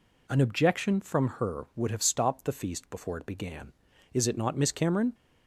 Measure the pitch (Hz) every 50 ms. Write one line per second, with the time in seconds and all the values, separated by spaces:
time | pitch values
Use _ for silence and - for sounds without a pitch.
0 | _ _ _ _ _ - 127 135 135 117 107 - 151 170 175 - - 202 196 196
1 | - - - 151 135 120 - - 120 95 80 71 69 _ _ 113 117 110 110 113
2 | - - - - 117 127 135 - - - - - - 95 85 - - _ - 92
3 | - 92 85 82 - - 98 92 101 87 80 76 71 71 - _ _ _ _ -
4 | - _ - 127 120 120 - - 113 123 135 131 143 - - - 156 170 180 196
5 | 226 247 226 _ _ _ _ _ _